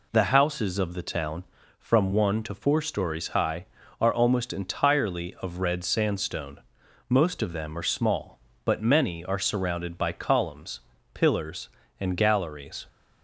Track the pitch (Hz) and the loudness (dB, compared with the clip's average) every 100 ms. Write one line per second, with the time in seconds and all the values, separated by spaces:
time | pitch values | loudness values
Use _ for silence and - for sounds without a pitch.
0 | _ 113 92 135 151 - 104 92 87 87 | _ 2 4 4 4 0 -2 0 -2 -4
1 | - 87 78 82 - _ _ _ - 113 | -4 -2 -2 -4 -8 _ _ _ 2 4
2 | 95 101 101 110 107 101 143 151 - - | 4 2 2 0 -4 -2 0 2 0 -2
3 | 87 80 - 101 80 82 - _ - - | -2 -2 -2 0 0 -4 -10 _ -20 0
4 | 117 117 120 123 - 87 92 - 143 147 | 0 4 2 2 -2 -6 -6 0 2 2
5 | 107 87 87 - 92 87 90 90 - - | 0 -2 -6 -6 -8 -2 -2 0 -2 0
6 | 107 101 - 82 69 71 _ _ _ _ | 0 -2 -4 -6 -8 -14 _ _ _ _
7 | _ 127 175 - 95 80 78 80 - - | _ 2 2 0 -4 -2 -4 -4 -4 -2
8 | 113 92 - - _ _ - 107 110 151 | 0 0 -4 -20 _ _ -2 0 2 2
9 | 120 82 87 98 - 101 90 87 87 82 | 2 -4 -4 -2 -2 -2 -2 -2 -4 -2
10 | 85 - - 131 87 73 80 - _ _ | -4 -2 0 2 0 -6 -14 -16 _ _
11 | _ - 160 101 78 85 - _ _ _ | _ 0 2 2 -4 -10 -14 _ _ _
12 | 95 90 107 107 85 73 69 - - _ | -4 2 2 2 -2 -8 -12 -14 -16 _
13 | _ _ | _ _